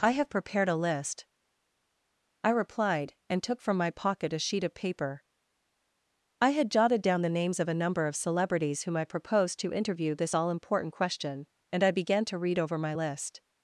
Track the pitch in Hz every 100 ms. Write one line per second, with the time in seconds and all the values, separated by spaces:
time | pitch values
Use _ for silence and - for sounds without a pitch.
0 | 214 269 285 202 - 202 190 160 170 147
1 | 143 - - _ _ _ _ _ _ _
2 | _ _ _ _ 214 233 202 - 208 160
3 | 143 _ _ 185 - 247 - 190 170 -
4 | 196 196 160 160 - 196 175 - 185 -
5 | 139 139 _ _ _ _ _ _ _ _
6 | _ _ _ _ 254 294 240 220 233 233
7 | 190 180 170 170 175 180 170 165 170 180
8 | 151 143 180 170 180 175 151 143 - 165
9 | 160 170 - 214 180 - 175 - 214 170
10 | 156 151 165 165 170 170 - 202 160 -
11 | 180 - 151 139 147 _ _ 180 190 185
12 | 175 202 220 180 175 180 160 160 156 156
13 | 160 143 - - _ _